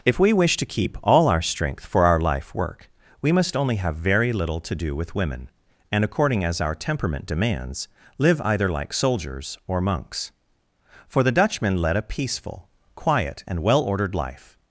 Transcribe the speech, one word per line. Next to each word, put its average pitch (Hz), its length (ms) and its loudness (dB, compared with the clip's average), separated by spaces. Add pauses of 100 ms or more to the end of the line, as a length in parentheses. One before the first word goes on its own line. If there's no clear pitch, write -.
If 123 160 2
we 202 140 6
wish 175 240 4
to - 80 -2
keep - 380 -4
all 147 240 6
our 82 160 2
strength - 420 -4
for 90 200 4
our 85 140 6
life 78 360 -2
work, - 340 -6 (320)
we 147 100 2
must 180 240 2
only 135 200 0
have 90 220 -2
very 101 360 2
little 82 260 -2
to - 140 -8
do 76 220 -4
with 82 180 -6
women 69 360 -4 (440)
and 104 120 2
according 131 360 0
as 85 200 -2
our 78 120 0
temperament 95 520 -4
demands, 76 640 -4 (280)
live 151 280 2
either 101 240 0
like 73 240 -4
soldiers 80 640 -4 (100)
or 92 140 -2
monks. 92 500 -4 (760)
For 135 120 2
the 127 120 4
Dutchmen 110 480 2
led 82 160 2
a 110 40 0
peaceful, - 680 -8 (260)
quiet 123 500 -2
and 85 160 -4
well 117 200 4
ordered 98 340 -2
life. 65 420 -6 (120)